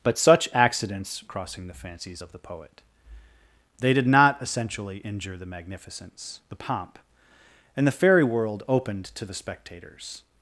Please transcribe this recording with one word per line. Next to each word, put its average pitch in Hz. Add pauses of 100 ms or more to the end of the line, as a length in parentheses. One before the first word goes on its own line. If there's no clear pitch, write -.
But 117
such 165
accidents 101
crossing 92
the 87
fancies 87
of 85
the 92
poet: - (960)
they 131
did 131
not 139
essentially 104
injure 98
the 90
magnificence, 90
the -
pomp, - (800)
and 139
the 135
fairy 180
world 113
opened 104 (100)
to -
the 95
spectators. - (180)